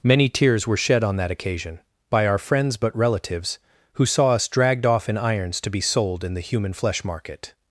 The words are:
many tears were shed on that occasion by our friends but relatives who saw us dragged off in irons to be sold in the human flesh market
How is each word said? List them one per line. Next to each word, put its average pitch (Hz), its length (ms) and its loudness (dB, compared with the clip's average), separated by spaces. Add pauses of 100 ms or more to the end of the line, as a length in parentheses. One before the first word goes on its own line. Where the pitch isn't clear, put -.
many 131 260 6
tears 123 360 2
were 107 120 0
shed 117 260 2
on 101 140 0
that 90 140 -2
occasion 87 480 -8 (300)
by 107 160 2
our 101 120 2
friends 139 380 0
but 113 200 -2
relatives 107 640 -2 (340)
who 135 120 2
saw 135 260 4
us 113 160 0
dragged 127 380 0
off 117 220 2
in 107 100 -2
irons 101 440 -2
to - 80 -6
be 98 120 -4
sold 92 420 -2
in 92 100 -6
the 90 80 -6
human 101 320 -4
flesh 101 300 -2
market 80 500 -10 (160)